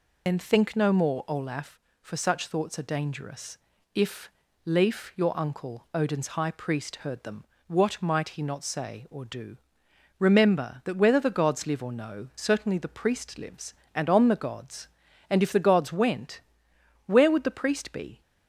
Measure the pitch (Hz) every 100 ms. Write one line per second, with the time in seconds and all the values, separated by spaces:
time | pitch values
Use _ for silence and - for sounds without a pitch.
0 | _ _ 185 180 - 214 214 214 208 196
1 | 160 131 - 143 135 127 143 _ _ _
2 | - 165 - 170 - 160 156 - 139 147
3 | 147 127 - - - - _ _ _ 208
4 | 202 - - _ _ _ 165 170 196 -
5 | - - 170 - 151 143 135 117 _ 165
6 | 151 143 131 - 160 - - 151 - -
7 | 147 120 - 104 - _ _ 170 202 -
8 | 175 156 156 - 147 143 - 156 113 110
9 | 127 147 120 127 107 117 _ _ _ _
10 | _ _ 190 202 214 175 120 127 - 185
11 | 208 277 269 185 156 139 151 143 123 120
12 | 110 101 131 - - 214 214 180 156 -
13 | 220 247 - - - 180 - _ _ -
14 | 156 196 240 214 131 110 127 - - _
15 | _ _ _ 196 196 202 196 180 147 165
16 | 240 135 127 - _ _ _ _ _ _
17 | - 214 302 311 254 - 269 285 - -
18 | 76 117 _ _